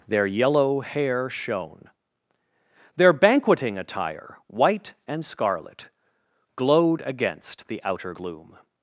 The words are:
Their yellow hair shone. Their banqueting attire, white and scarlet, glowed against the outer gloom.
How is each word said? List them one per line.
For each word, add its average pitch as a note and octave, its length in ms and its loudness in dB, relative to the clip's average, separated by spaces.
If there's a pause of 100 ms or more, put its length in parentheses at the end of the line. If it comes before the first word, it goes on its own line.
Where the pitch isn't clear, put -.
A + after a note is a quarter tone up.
Their G#2 180 2
yellow C3+ 560 2
hair C3 480 -4
shone. F#2 600 -8 (1040)
Their F3+ 180 6
banqueting F3 640 4
attire, F2 600 -8 (100)
white E3+ 460 0 (140)
and D#3 180 -6
scarlet, - 640 -6 (680)
glowed D#3+ 500 2
against A#2+ 640 -6
the A2 160 -10
outer F#2 300 -6
gloom. E2+ 460 -12 (260)